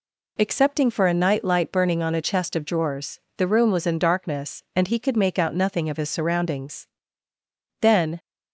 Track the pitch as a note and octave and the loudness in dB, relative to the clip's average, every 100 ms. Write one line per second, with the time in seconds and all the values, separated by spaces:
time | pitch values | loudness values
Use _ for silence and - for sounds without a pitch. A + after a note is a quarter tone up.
0 | _ _ _ - G#3+ - C#4 - B3+ - | _ _ _ -2 -2 2 0 2 0 2
1 | F#3 F3 F3+ G#3 F#3 F3+ F3 F#3 F3+ E3 | 2 2 2 2 2 0 0 0 0 0
2 | E3 D#3+ - F#3+ F3 D#3+ D3 E3+ D#3+ C#3 | 0 -2 -2 -4 -2 -6 -2 -2 -2 -4
3 | - - _ - F#3 A3 A#3 F3+ F3 E3 | -10 -16 _ -4 0 2 4 2 0 0
4 | E3+ F3+ - C#3+ C#3+ - _ - F3+ A3+ | 0 0 -2 -6 -6 -14 _ -2 0 0
5 | C#4 A3+ F#3+ F3+ E3 E3+ F#3+ F3 D#3 D3 | 0 2 0 0 -2 0 -2 0 -4 -4
6 | D3+ - D#3+ F3 E3+ C#3 C3+ - - _ | -4 -2 -2 0 -2 -4 -8 -14 -20 _
7 | _ _ _ _ _ _ _ _ A3 G#3 | _ _ _ _ _ _ _ _ 4 4
8 | D#3+ E3 _ _ _ | 2 -6 _ _ _